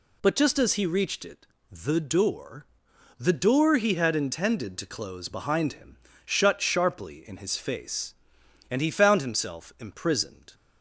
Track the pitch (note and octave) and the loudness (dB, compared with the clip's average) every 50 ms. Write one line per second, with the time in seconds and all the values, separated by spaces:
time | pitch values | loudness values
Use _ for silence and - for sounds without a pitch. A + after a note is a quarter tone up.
0 | _ _ _ _ - G3 - - D4 C#4+ - - B3+ G#3+ - - G3+ E3 E3 G3 | _ _ _ _ 2 2 4 6 2 4 4 2 2 2 2 0 0 0 2 0
1 | G3 - - - - - - _ _ _ _ _ _ _ - E2 D#2+ C3 D#3 E3 | 0 -2 -4 -10 -10 -16 -16 _ _ _ _ _ _ _ -20 -6 -2 0 0 0
2 | D#3+ B2+ D#3+ F3 G#3+ G3 G#2 D2 C#2 D2 G2+ C#3 - _ _ _ _ _ _ _ | 0 2 2 2 2 2 0 -4 -12 -16 -16 -18 -18 _ _ _ _ _ _ _
3 | - _ _ _ A#2+ F3 F3 B2+ - G3+ B3+ C#4+ D4+ D#4 D#4 B3 G3+ A3+ F#3 D#3+ | -20 _ _ _ 0 0 0 4 4 4 6 6 6 4 4 2 2 0 0 2
4 | E3+ E3 D#3 D#3 C#3+ C3+ - D#3 F3+ A3 A#3 F3+ B2 G2 F2+ - G2 - - - | 2 2 2 0 -2 -2 -2 -2 0 0 0 -2 -4 -8 -8 -10 -12 -12 -10 -8
5 | G#2+ F#2+ F#2 F2+ F2+ - - G2 - C3+ D3+ E3 D#3+ C#3+ - - - - - _ | -8 -8 -8 -10 -10 -8 -10 -8 -4 -2 0 0 0 -2 -4 -8 -18 -20 -20 _
6 | _ - - - _ - - - G3 G3+ F#3+ G3 - - - F3+ F3 F3+ - - | _ -20 -20 -20 _ -6 -2 2 2 2 2 2 -4 -2 0 2 2 0 0 -2
7 | G2+ E2 D2 D#2 - - F#2+ F2+ G2+ F#2 - - - - B2+ E2+ A#1+ - - - | -12 -12 -12 -14 -14 -16 -14 -12 -8 -8 -8 -6 -4 -6 -6 -6 -8 -8 -8 -8
8 | - - _ _ _ _ _ _ _ _ _ _ _ _ B2 C3 D3+ D#3+ - - | -8 -10 _ _ _ _ _ _ _ _ _ _ _ _ -4 -4 -2 -4 2 4
9 | G3+ G3+ G#3 F#3 C#3 B2 G#2+ - - G2 E2+ E2 - - - _ A#2+ G2+ - - | 6 6 6 4 2 -2 -4 -4 -4 -4 -8 -12 -16 -18 -16 _ -14 -14 -14 -4
10 | - E3+ D3+ A2 D#2+ C2 - - - - - _ _ _ _ _ | 0 0 0 0 -2 -6 -10 -20 -20 -20 -20 _ _ _ _ _